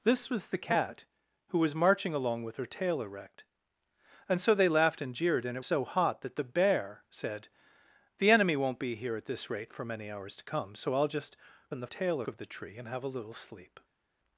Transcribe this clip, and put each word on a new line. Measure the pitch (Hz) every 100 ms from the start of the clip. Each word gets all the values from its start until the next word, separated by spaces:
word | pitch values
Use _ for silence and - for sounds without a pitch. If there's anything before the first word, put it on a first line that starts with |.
This | 214 247 -
was | 233 -
the | 180
cat, | - 170 101 - - _ _ _ _
who | 170
was | 160
marching | 156 175 196 185
along | 151 127 117
with | 113
her | -
tail | 123 - 185 156
erect. | 104 98 98 - - _ _ _ _ _ _ - -
And | 185
so | 233
they | 202 185
laughed | 156 160 -
and | 131
jeered, | 120 175 147
and | 120
it | 123
so | - 156
hot | 127 190 165 113
that | 127 -
the |
bear | 127 175 196 156 98 104 _
said, | - 120 107 - _ _ _ _ _ _ _
'The | 202
enemy | 226 185 143
won't | 135 123
be | 127
here | 107 123
at | 110 -
this | 117 -
rate | 110 113
for | -
many | 117 113 104
hours | 104 98 -
to |
come, | - 156 101
so | 104 -
I'll | 131 147
just | 151 - - - - _
in | 135
the |
tail | 120 - 185 156 113
of | 113
the | 107
tree | - 90 101
and | 117
have | 123
a | 135
little | 131 107
sleep. | 113 - 101 87 - _ _ _ _ _